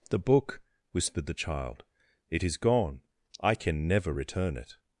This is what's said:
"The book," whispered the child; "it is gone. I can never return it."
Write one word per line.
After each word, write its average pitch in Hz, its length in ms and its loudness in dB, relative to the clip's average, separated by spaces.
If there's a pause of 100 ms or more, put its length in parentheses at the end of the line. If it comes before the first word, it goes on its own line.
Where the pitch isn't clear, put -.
"The 104 100 0
book," 135 420 2 (300)
whispered 85 340 -2
the 80 80 -6
child; 69 500 -6 (460)
"it 87 140 0
is 85 140 0
gone. 110 440 2 (400)
I 107 140 4
can 80 340 0
never 87 240 2
return 73 460 -2
it." 60 200 -14 (240)